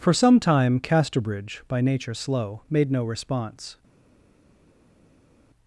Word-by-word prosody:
For 175 -2 +3
some 250 +3 +7
time 130 - +3
Casterbridge, 125 -9 -2
by 125 - -3
nature 130 -2 -2
slow, 115 -6 -5
made 150 -2 +2
no 130 -2 -1
response. 115 0 -7
130 Hz, 105 wpm, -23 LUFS, 115-150 Hz, -, some